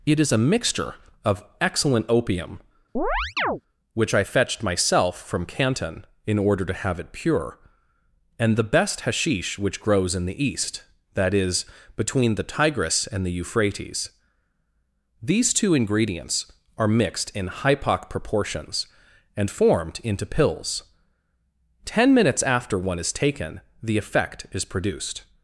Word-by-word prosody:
It 150 +1 +3
is 150 -3 +4
a 115 - +4
mixture 170 - +2 0.3
of - - 0 0.2
excellent 125 -8 +2
opium, 115 -5 0 1.4
which - - +1
I - - +4
fetched - - +1
myself 90 - +3
from 90 -4 -5
Canton 130 - -2 0.2
in 105 -1 +1
order 100 -2 +2
to 95 - -3
have - - -4
it - - -14
pure, - - -2 0.8
and 115 -1 +3
the 110 -2 0
best - - +3
hashish - - -1
which 100 -1 -3
grows 95 -3 +2
in 90 -2 -3
the 95 +10 -4
East, 130 -6 -2 0.3
that 95 0 +1
is, 90 -2 +2 0.3
between 120 -5 +1
the 95 - -3
Tigris 150 - +2
and 95 -3 -4
the 90 - -3
Euphrates. 100 +4 -2 1.1
These 230 - +4
two 200 -8 +4
ingredients 105 - 0 0.3
are 110 -1 +2
mixed 110 0 +1
in 95 -3 -4
hypoc 140 +10 0
proportions, - - -3 0.5
and 100 -1 -1
formed 220 - +2
into 105 -4 -3
pills. - - 0 1.0
Ten 245 +6 +5
minutes 240 -4 +5
after 125 -5 +1
one 90 -1 -3
is 85 0 0
taken, 145 +5 -2 0.2
the 110 -1 0
effect 100 -1 -2
is - - -1
produced. - - -5
110 Hz, 135 wpm, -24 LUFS, 95-135 Hz, 1.4 s, Ten